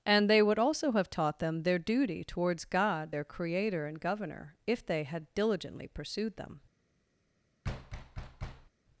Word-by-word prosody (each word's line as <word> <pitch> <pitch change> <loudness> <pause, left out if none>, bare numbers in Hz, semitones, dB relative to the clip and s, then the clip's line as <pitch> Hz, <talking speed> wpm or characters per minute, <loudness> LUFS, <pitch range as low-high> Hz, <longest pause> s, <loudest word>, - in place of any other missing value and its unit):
And 205 0 +6
they 215 0 +9
would 210 0 +5
also 290 +4 +2
have 195 -5 +2
taught 150 -3 -1
them 160 -1 -2
their 180 +1 +3
duty 235 +10 0
towards 175 -2 -2
God, 185 -5 +1
their 145 0 -4
Creator 175 +1 -2
and 155 +2 -8
Governor, 175 -3 -5
if 230 +3 -1
they 160 -5 -1
had 155 +1 -9
diligently 200 -8 -1
pursued 205 +8 -6
them. 145 - -13
180 Hz, 140 wpm, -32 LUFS, 160-210 Hz, -, they